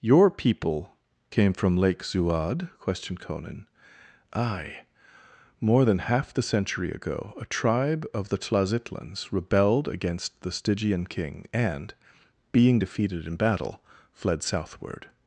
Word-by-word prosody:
"Your 165 - +9
people 80 - -1 0.3
came 100 -3 +4
from 90 -1 +2
Lake 95 -1 +2
Zuad?" 85 - -1
questioned 95 -1 -5
Conan. - - -10 0.7
"Aye. 110 -8 -3 0.8
More 120 +4 +5
than 105 -6 +5
half 120 +8 0
the 130 - +1
century 105 -4 -1
ago - - -7
a - - -9
tribe 140 +7 +1
of 100 -2 -4
the 100 - 0
Tlazitlans 100 -2 -2
rebelled 100 - +3
against 90 -1 -4
the 90 - -6
Stygian 100 -2 0
king, 85 -6 -7
and, 110 -11 -2 0.6
being 120 -1 +7
defeated 95 -4 -2
in 85 +1 -6
battle, 105 -4 0 0.3
fled - - -2
southward. - - -6
100 Hz, 125 wpm, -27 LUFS, 90-115 Hz, 0.8 s, Your